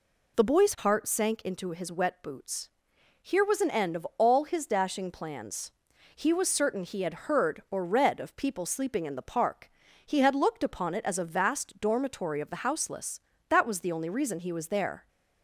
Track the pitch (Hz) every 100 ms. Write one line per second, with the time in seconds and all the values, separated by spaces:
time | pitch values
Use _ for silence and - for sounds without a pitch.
0 | _ _ _ - 220 311 403 - 202 208
1 | - - 214 226 - 190 185 170 180 170
2 | 180 _ 156 135 - - - _ _ _
3 | _ _ - 370 403 403 330 220 185 165
4 | - - 226 262 302 349 - 202 190 -
5 | 185 - 160 139 107 - - _ _ _
6 | - - 302 339 370 - 285 202 175 202
7 | 175 170 - 294 165 147 _ 190 175 226
8 | 269 - 139 - 269 - 170 - 269 202
9 | 156 131 - 240 185 - - _ _ _
10 | _ 294 269 277 370 - 277 - 175 185
11 | - 175 165 175 196 277 - - 208 233
12 | 269 - 175 147 147 170 240 311 - 143
13 | - - _ _ _ 339 233 185 185 160
14 | 165 214 285 170 180 165 160 202 156 73
15 | _ _ _ _